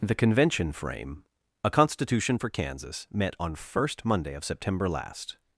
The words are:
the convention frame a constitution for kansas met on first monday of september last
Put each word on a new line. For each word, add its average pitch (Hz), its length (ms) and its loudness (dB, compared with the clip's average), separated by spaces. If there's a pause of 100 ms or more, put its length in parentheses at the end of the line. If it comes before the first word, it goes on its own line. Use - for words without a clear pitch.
the 110 120 0
convention 113 560 4
frame 65 540 -8 (380)
a 107 60 2
constitution 127 720 2
for 117 100 -2
kansas 67 640 -6
met 101 240 0
on 80 200 -4
first - 480 -2
monday 87 280 0
of 71 120 -10
september 95 420 -2
last - 520 -6 (180)